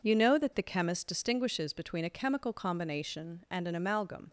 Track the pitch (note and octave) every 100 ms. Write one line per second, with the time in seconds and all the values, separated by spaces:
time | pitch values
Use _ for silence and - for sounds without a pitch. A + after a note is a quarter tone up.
0 | G#3+ A3 A3+ D4 D4 - - F#3 E3+ F3
1 | - E3+ - B3 B3 - D#3 - - E3+
2 | E3 - C4+ C4+ A#3+ - F#3+ F3 E3 D3
3 | D3+ D#3 D#3+ E3+ - F3+ F3 E3+ F#3 G#3+
4 | G3 C3 -